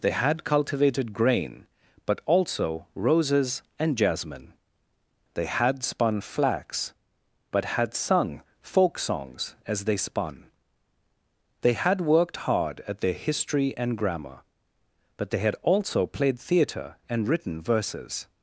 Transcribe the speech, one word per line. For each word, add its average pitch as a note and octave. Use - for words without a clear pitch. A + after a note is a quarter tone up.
They G2
had D3
cultivated C#3
grain, G2
but G2+
also F#2+
roses C#3
and D3+
jasmine. D#2+
They E2+
had B2+
spun G#2+
flax, -
but G2
had A#2
sung B2
folk -
songs -
as G2+
they G#2+
spun. D#2+
They B2
had F#3
worked E3
hard E2+
at G2+
their F#2
history C#3
and A#2+
grammar, E2
but G2+
they G2+
had G#2
also E3+
played C3+
theatre E2+
and A#2
written F2
verses. G#2